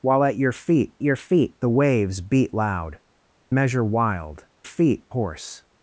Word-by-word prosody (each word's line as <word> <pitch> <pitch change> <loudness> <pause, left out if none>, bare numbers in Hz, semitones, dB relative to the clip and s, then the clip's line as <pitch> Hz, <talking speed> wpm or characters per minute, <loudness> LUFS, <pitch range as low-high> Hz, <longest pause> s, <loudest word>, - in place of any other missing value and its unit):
While 135 +1 +3
at 140 - +2
your 135 -2 +1
feet 165 +6 0
your 140 -1 +2
feet 175 +6 0
the 125 -2 +1
waves 115 -8 +2
beat 125 +8 +1
loud 95 -8 -3 0.6
Measure 130 -3 +2
wild 105 -9 -2 0.2
feet - - 0
hoarse. - - -7
120 Hz, 145 wpm, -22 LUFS, 100-135 Hz, 0.6 s, While